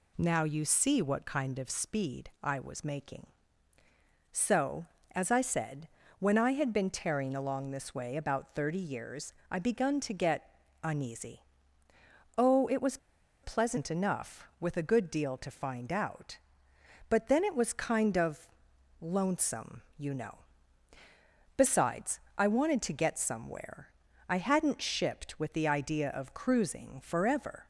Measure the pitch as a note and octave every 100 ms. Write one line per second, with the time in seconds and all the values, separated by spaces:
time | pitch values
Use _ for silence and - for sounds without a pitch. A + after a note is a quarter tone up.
0 | _ - E3+ E3 D#3 D3+ D3+ - C4+ C#4+
1 | C#3 C#3 - C#3+ C3+ C3 B2+ - - A3
2 | F3 C3 - _ C#3+ C#3 C3+ - D3+ C#3+
3 | - - - _ _ _ _ _ _ _
4 | _ _ _ - - F#3+ C#3 D3 E3+ _
5 | _ - F#3 A#3+ B3+ C3+ A2 C#3 D#3+ _
6 | - _ F#3+ G#3+ A#3+ C4+ C#4 G#3+ F#3+ -
7 | F3+ C#3+ C3+ C3+ C3+ C3+ C3+ C3+ - C#3
8 | B2 C#3+ D3+ C#3 - - D3 F3+ E3+ B2
9 | A2+ C3 - - _ F#3 A#3+ A3 C4 C#4+
10 | - F#3+ F3 D3+ - _ _ _ D#3+ D3+
11 | B2+ A#2 A#2 A#2+ _ _ _ _ _ _
12 | - - _ - B3+ C4 C4 C4+ C#4 -
13 | _ _ _ _ - - A#3 G3 - E3
14 | G3 C3 - - - _ E3+ F3 D#3 A3+
15 | F3 D#3 C#3+ C3 C#3 - C#3 B2 A#2+ F3+
16 | D#3 - - - _ _ _ _ - -
17 | - A3+ A3+ C#4+ G#4 D4 A3+ - - A3
18 | A3 F#3 E3 D3 - _ _ _ _ -
19 | E3 F#3+ F#3+ F3+ - A2+ - A#2 - -
20 | C#3+ C3+ G#2+ - - _ _ _ _ -
21 | - - _ _ _ - C4+ - B2 -
22 | - - - - G3+ A3+ D#4 C4+ - D3
23 | D#3+ - - A2+ B2 - - - - _
24 | _ _ - F#3 G#3+ D4 D#4 - - -
25 | D#3 A2+ - - D#3 D#3+ D#3 D3 C3+ D3+
26 | C#3+ C#3+ C3 - - B3 F3+ - - C3+
27 | - E3+ G3+ C#4+ - -